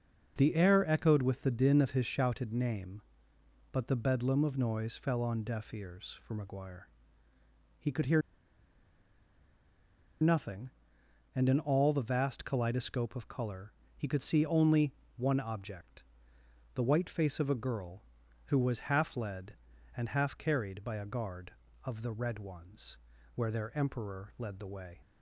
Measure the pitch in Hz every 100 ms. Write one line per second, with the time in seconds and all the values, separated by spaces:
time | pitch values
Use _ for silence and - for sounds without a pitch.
0 | _ _ _ - 143 147 185 196 175 156
1 | 160 151 127 127 135 117 135 143 135 131
2 | 120 - 127 117 113 117 123 107 92 101
3 | _ _ _ _ _ _ - 135 120 127
4 | 135 127 123 135 151 131 117 110 110 -
5 | - 120 120 113 110 113 - 107 95 90
6 | - - - 107 98 98 95 90 - _
7 | _ _ _ _ _ _ _ _ 147 139
8 | 131 160 - _ _ _ _ _ _ _
9 | _ _ _ _ _ _ _ _ _ _
10 | _ _ 160 165 - 95 131 _ _ _
11 | _ _ _ 131 131 135 147 135 143 143
12 | 113 127 135 - - 127 117 120 - 127
13 | 120 123 - - 110 95 101 _ _ -
14 | 135 143 - 156 151 160 160 156 147 -
15 | _ - 127 135 113 107 95 90 - -
16 | - - - - - - - - 120 156
17 | 180 - 156 - 139 127 127 110 87 95
18 | - - - - - 139 123 120 - 143
19 | 160 - 107 95 95 - - - - -
20 | 120 143 143 - - 143 101 95 110 107
21 | 101 120 107 90 90 - _ - - 110
22 | 117 110 120 110 98 87 85 104 - -
23 | - - - - 113 110 110 151 143 123
24 | 104 95 104 - 110 95 98 98 92 87
25 | - _